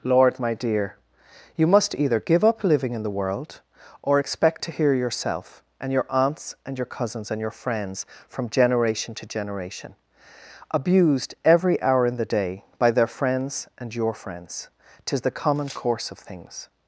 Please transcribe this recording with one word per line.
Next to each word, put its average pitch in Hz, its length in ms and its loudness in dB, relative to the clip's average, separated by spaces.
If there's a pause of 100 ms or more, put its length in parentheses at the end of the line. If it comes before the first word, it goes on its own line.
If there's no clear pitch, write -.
"Lord, 127 360 4
my 120 160 -2
dear, 107 400 -2 (600)
you 160 120 2
must 196 260 4
either 123 260 2
give 170 240 2
up 220 200 2
living 135 300 2
in 113 100 -4
the 104 120 -4
world, 98 460 -4 (400)
or 143 180 2
expect 160 460 0
to - 80 -8
hear 147 240 2
yourself, 117 680 -4 (200)
and 135 100 -6
your 135 180 0
aunts, 135 460 -2 (100)
and 135 140 -8
your 127 60 -2
cousins, 113 480 -6
and 110 80 -4
your 110 100 -4
friends, 104 560 -6 (220)
from 123 200 -6
generation 120 680 2
to - 120 -14
generation, 101 680 -8 (760)
abused 160 640 2 (100)
every 170 380 4
hour 127 240 2
in 123 80 0
the 117 120 -2
day 98 360 -2 (160)
by 120 140 4
their 117 160 4
friends 131 580 -4 (120)
and 117 140 -10
your 113 220 -2
friends; - 540 -12 (360)
'tis 135 180 -2
the 127 120 -2
common 147 340 -2
course - 440 -4
of - 60 -16
things. - 500 -16 (180)